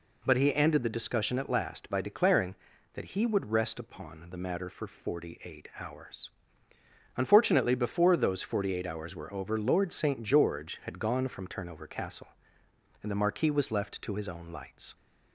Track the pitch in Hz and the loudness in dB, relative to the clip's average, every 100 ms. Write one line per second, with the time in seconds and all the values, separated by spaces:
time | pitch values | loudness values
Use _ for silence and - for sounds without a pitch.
0 | _ _ 131 127 139 143 151 151 117 113 | _ _ 0 2 2 4 4 4 0 -2
1 | - 120 - 127 139 123 82 - - 95 | -2 -2 0 -2 0 -2 -2 -8 -4 -4
2 | 101 - 185 151 92 - - _ _ - | -4 0 4 4 2 -6 -20 _ _ -12
3 | - 196 233 208 113 110 113 - 117 - | -6 -2 0 0 2 0 0 -4 -10 -12
4 | 80 80 85 90 92 87 90 - 107 - | -12 -12 -10 -6 -4 -4 -6 -8 -10 -6
5 | - 87 85 - 92 76 - - 87 76 | -6 -4 -6 -10 -12 -14 -16 -12 -12 -12
6 | - - - _ _ _ _ _ _ - | -14 -12 -12 _ _ _ _ _ _ -20
7 | _ - 131 208 214 139 113 123 120 - | _ -4 8 8 8 2 4 0 0 4
8 | 175 165 113 92 - 107 98 90 90 82 | 4 6 2 0 -2 -2 0 -2 -2 -6
9 | 82 90 78 101 95 110 107 170 190 - | -8 -8 -6 -6 -2 0 2 2 2 0
10 | 147 131 107 143 110 73 80 - - 87 | 0 0 4 6 6 2 -8 -10 -10 -4
11 | 110 127 131 - 92 - 87 78 78 - | 0 0 -2 -4 -8 -6 -8 -10 -8 -6
12 | 87 - - _ _ _ _ _ _ _ | -6 -8 -14 _ _ _ _ _ _ _
13 | 107 101 104 - 156 147 135 107 101 - | -4 0 0 2 2 2 2 0 -2 -8
14 | - 101 98 85 85 80 - - - - | -4 -4 -4 -8 -8 -10 -10 -12 -12 -12
15 | _ _ _ | _ _ _